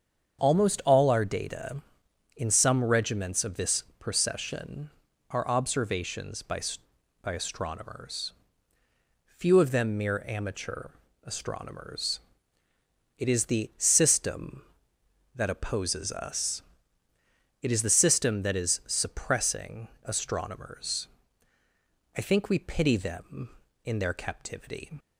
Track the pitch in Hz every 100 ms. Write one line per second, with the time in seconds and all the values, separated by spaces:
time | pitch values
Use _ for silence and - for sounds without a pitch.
0 | _ _ _ _ 139 175 202 - - 135
1 | 139 113 104 104 98 - - 139 - _
2 | _ _ _ - 113 - 135 127 120 117
3 | 110 107 92 92 113 90 90 - - _
4 | - - - - - - - 131 147 _
5 | _ _ _ 127 - 123 131 139 107 95
6 | 87 - 98 98 - 92 - - _ _
7 | _ _ 101 87 - - 87 80 - -
8 | - - - _ _ _ _ _ _ _
9 | _ _ _ _ 175 185 143 127 113 104
10 | 104 101 - 107 101 95 - - - _
11 | _ _ - - - - - - - -
12 | - - _ _ _ _ _ _ _ _
13 | _ _ 127 120 - 117 110 _ - -
14 | 160 - 98 - - - - _ _ _
15 | _ _ _ - 101 90 - 110 92 -
16 | - - - - - - - _ _ _
17 | _ _ _ _ _ _ 123 113 110 -
18 | 170 - 127 104 98 95 87 - - -
19 | - - - 127 - - - 107 113 -
20 | - - - 95 - - - - - -
21 | - _ _ _ _ _ _ _ _ _
22 | _ - - 202 - 185 - - 151 110
23 | 92 85 - 135 123 - _ _ - 110
24 | 90 - - - - - - - - 151
25 | _